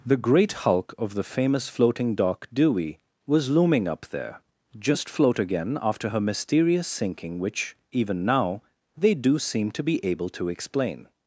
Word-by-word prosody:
The 135 +2 +3
great 140 - +4
hulk 90 +1 0
of 110 -3 -5
the 100 -1 -2
famous 130 +2 0
floating 120 -1 +2
dock 90 -1 -1
Dewey 90 - +1 0.3
was 145 -2 +2
looming 160 - +4
up 80 - -6
there, - - -9 0.4
just 145 +8 0
float 135 -7 +3
again 95 - -2
after 110 -1 -2
her 110 0 -1
mysterious 165 - +2
sinking 85 -2 -5
which, 95 +4 -4 0.2
even 100 -7 -1
now, 110 -5 +1 0.3
they 210 +6 +4
do 135 +3 +2
seem 105 -2 -2
to - - -4
be 160 -5 -1
able 90 0 -2
to 90 - -5
explain. 85 - -4
120 Hz, 165 wpm, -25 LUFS, 95-145 Hz, 0.4 s, great